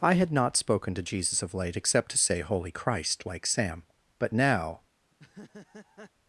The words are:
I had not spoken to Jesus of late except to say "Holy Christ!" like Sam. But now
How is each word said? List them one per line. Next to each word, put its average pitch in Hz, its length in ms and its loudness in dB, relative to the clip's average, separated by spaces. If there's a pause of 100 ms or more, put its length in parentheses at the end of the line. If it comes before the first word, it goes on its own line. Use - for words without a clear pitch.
I 175 120 6
had 180 160 4
not 131 260 2
spoken 95 380 0
to 92 80 -4
Jesus - 400 -2
of 92 100 -8
late 90 240 -2
except - 320 0
to - 80 -2
say 87 240 2
"Holy 87 300 -2
Christ!" - 520 -4
like 87 220 -10
Sam. 85 380 -2 (340)
But 117 160 -2
now 110 480 2 (1500)